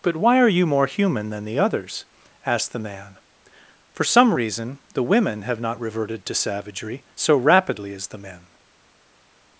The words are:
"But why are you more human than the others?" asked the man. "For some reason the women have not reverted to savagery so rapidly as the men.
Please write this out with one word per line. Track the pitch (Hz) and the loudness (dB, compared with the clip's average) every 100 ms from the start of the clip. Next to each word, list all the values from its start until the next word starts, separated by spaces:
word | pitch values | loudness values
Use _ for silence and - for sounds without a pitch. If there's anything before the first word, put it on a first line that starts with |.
"But | 175 | -2
why | 160 214 254 | 2 4 6
are | 240 | 4
you | 180 | 4
more | 170 139 135 | 4 4 2
human | - 202 117 107 | 2 2 2 -2
than | 107 | -6
the | 107 120 | -2 0
others?" | 208 113 90 - - _ _ _ | 0 0 -6 -14 -16 _ _ _
asked | - 117 - | -2 -2 -2
the | 120 | -6
man. | 107 98 101 95 _ _ _ - - _ _ | -8 -10 -16 -20 _ _ _ -20 -20 _ _
"For | - | -10
some | - 240 247 | 2 4 4
reason | 160 110 107 113 139 _ | 2 0 -4 -8 -10 _
the | - | -4
women | 123 220 165 107 | 2 2 2 -4
have | 107 113 | -4 -4
not | 117 117 | -4 -4
reverted | 113 110 107 110 | -6 -4 -4 -6
to | - | -6
savagery | 110 113 101 101 98 110 131 _ | -4 -4 -6 -8 -12 -10 -12 _
so | - - 143 | -4 2 4
rapidly | 131 185 185 110 101 | 6 4 4 -6 -8
as | 98 - | -10 -12
the | 101 | -12
men. | 98 90 90 _ _ _ _ _ _ _ _ _ _ | -14 -18 -20 _ _ _ _ _ _ _ _ _ _